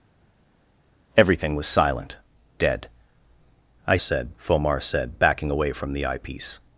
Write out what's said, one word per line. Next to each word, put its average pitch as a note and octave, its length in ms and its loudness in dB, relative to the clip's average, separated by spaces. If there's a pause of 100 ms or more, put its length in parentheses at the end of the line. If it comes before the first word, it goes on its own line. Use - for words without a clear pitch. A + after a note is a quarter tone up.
(1160)
Everything E2+ 380 4
was D2 120 -2
silent, C#2+ 500 0 (420)
dead. C2+ 300 -2 (1000)
"I F#2+ 140 2
said," B1+ 380 -4
Fomar D2 440 0
said, B1 360 -4
backing D2+ 320 2
away C#2+ 220 -2
from C#2+ 200 -8
the C#2 120 -4
eyepiece. C2 540 -6 (180)